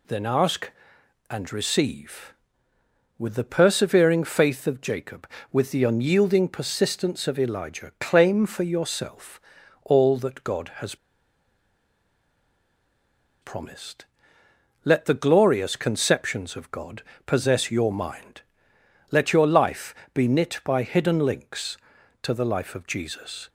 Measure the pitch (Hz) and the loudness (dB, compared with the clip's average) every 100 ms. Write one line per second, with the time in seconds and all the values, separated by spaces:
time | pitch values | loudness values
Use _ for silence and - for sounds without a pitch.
0 | _ 107 107 131 175 - - _ _ _ | _ -6 -2 2 0 -2 -12 _ _ _
1 | _ _ _ 110 90 104 - - 135 76 | _ _ _ -10 -8 -8 -2 0 0 -4
2 | - - - _ _ _ _ _ _ _ | -16 -20 -20 _ _ _ _ _ _ _
3 | _ _ 117 113 117 - 185 196 196 190 | _ _ -6 -6 -4 4 4 4 2 6
4 | 165 165 151 - 151 131 160 131 - 95 | 6 4 0 2 2 2 -6 -6 -6 -6
5 | - 80 - - - 131 131 139 123 117 | -8 -18 -18 -20 -2 -2 0 0 2 2
6 | 135 185 202 190 180 - 143 - 190 - | 2 2 4 2 0 -4 -8 -2 -2 0
7 | 180 175 - 139 127 104 80 - 73 _ | -6 -4 -6 -2 -2 -4 -8 -12 -16 _
8 | - 175 180 202 214 - 175 170 165 - | 2 6 6 4 -2 -2 -4 -4 -4 -6
9 | - - - - _ - - _ - 139 | -8 -12 -20 -20 _ -20 -20 _ 2 4
10 | 131 131 127 127 - 90 85 - 107 - | 4 2 -4 -8 -6 -6 -8 -12 -14 -14
11 | _ _ _ _ _ _ _ _ _ _ | _ _ _ _ _ _ _ _ _ _
12 | _ _ _ _ _ _ _ _ _ _ | _ _ _ _ _ _ _ _ _ _
13 | _ _ _ _ - 90 76 - - - | _ _ _ _ -14 -12 -12 -16 -18 -18
14 | - _ _ _ _ _ _ _ 139 156 | -20 _ _ _ _ _ _ _ 0 2
15 | - 131 139 175 214 110 95 - 123 107 | 2 0 4 6 6 2 -2 -4 -4 -2
16 | - - - 107 87 - - 85 80 110 | 0 0 0 -8 -10 -14 -12 -12 -12 -16
17 | - - - 135 135 123 - 113 113 101 | -20 -20 -2 0 2 0 0 0 0 -2
18 | 104 - - - _ _ _ _ _ _ | -8 -10 -20 -20 _ _ _ _ _ _
19 | _ 147 147 165 151 160 104 - - - | _ 0 4 4 6 6 4 -2 -16 -18
20 | - - 123 139 170 - - 131 117 180 | -8 0 2 2 0 -4 -2 -2 0 0
21 | 165 165 139 101 _ - - - _ _ | 2 2 0 -2 _ -12 -12 -14 _ _
22 | _ _ - 120 120 95 90 95 - 101 | _ _ -6 -2 -2 -2 -6 -14 -8 -8
23 | 78 - - - - | -8 -12 -14 -16 -16